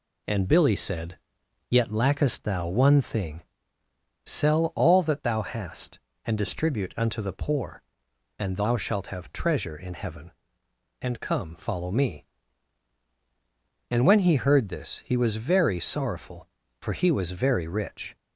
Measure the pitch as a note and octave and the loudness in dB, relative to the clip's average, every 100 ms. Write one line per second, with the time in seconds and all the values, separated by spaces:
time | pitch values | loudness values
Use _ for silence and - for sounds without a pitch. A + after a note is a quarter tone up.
0 | _ _ - G#2 F#2+ D#3+ D3 G2 - E2+ | _ _ -4 -2 4 4 4 2 0 -2
1 | E2 - _ _ _ _ _ A#2 A2 G#2+ | -6 -12 _ _ _ _ _ 2 2 0
2 | B2+ C#3+ C#3 - - F#2 E2+ G2 C#3 D3 | 0 2 0 0 -2 -2 -2 4 6 6
3 | - A2+ E2+ D#2 - _ _ _ _ _ | 2 -4 -4 -8 -14 _ _ _ _ _
4 | _ _ - - D3+ D#3 E3 - C3+ F#3 | _ _ -4 0 2 2 0 2 4 4
5 | D#3 D3 B2 A2 G#2 A2+ F2+ - - - | 2 -2 0 -2 -2 -6 -8 -8 -12 -14
6 | _ _ - G#2+ G#2 - D#3+ B2 F#2+ - | _ _ -4 0 0 0 -2 0 -4 -2
7 | A2+ - G2 - - D3 F2 - _ _ | -2 0 -6 -4 -2 -2 -4 -10 _ _
8 | _ _ _ _ G2 F#2 G#2+ A#2 - G#2 | _ _ _ _ -4 0 0 0 -2 -4
9 | - F#2 - - E3+ D3+ - D2+ F2+ F2+ | -4 -10 -10 -4 0 0 -2 -8 -8 -6
10 | F#2+ D#2 E2 _ _ _ _ _ _ _ | -6 -8 -16 _ _ _ _ _ _ _
11 | B2+ A#2+ - D#3+ E2 E2 - F#2 F2 G#2+ | -6 -6 -4 -4 -4 -8 -6 -4 -2 0
12 | B2+ D#2 _ _ _ _ _ _ _ _ | -2 -4 _ _ _ _ _ _ _ _
13 | _ _ _ _ _ _ _ _ _ A#2+ | _ _ _ _ _ _ _ _ _ 2
14 | C3+ G#3 F3+ C#3+ C3+ C#3+ G#2 D#2+ - - | 4 6 4 4 4 2 2 -8 -8 -10
15 | - B2 A#2+ G#2+ B2 F#3+ C#3+ F2+ - D3+ | -4 0 0 -2 0 2 2 0 -2 0
16 | C3 F2 - F2 - _ _ _ - G2 | -2 -4 -8 -16 -16 _ _ _ -6 0
17 | F3+ A#2 F2 F2+ C3+ A2 E2 G2 F#2+ - | 2 2 0 0 0 2 0 -4 -4 -8
18 | - - _ | -12 -12 _